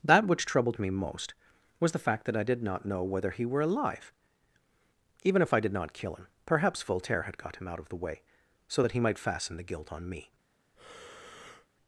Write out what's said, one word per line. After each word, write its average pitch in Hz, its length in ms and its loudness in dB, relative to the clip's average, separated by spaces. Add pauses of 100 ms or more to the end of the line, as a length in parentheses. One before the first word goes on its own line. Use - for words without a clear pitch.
That 196 240 8
which 175 180 4
troubled 120 340 2
me 98 100 0
most 95 440 -2 (460)
was 165 120 2
the 170 80 -2
fact - 260 0
that 110 120 0
I 107 60 2
did 120 200 2
not 95 220 -2
know 98 180 0
whether 95 280 0
he 120 140 -2
were 131 160 0
alive. 196 500 -2 (1120)
Even 190 180 4
if 156 120 4
I 117 60 6
did 104 140 0
not 87 200 -4
kill 87 220 -6
him, 92 120 -18 (180)
perhaps - 360 2
Voltaire 90 420 -2
had - 140 -10
got - 200 -12
him 92 100 -10
out 85 120 -8
of 80 100 -16
the - 60 -8
way 82 260 -8 (460)
so - 160 2
that 120 120 4
he 123 60 0
might 113 200 2
fasten 85 380 -4
the 87 60 -10
guilt 78 280 -8
on 85 180 -8
me. 82 220 -10 (1600)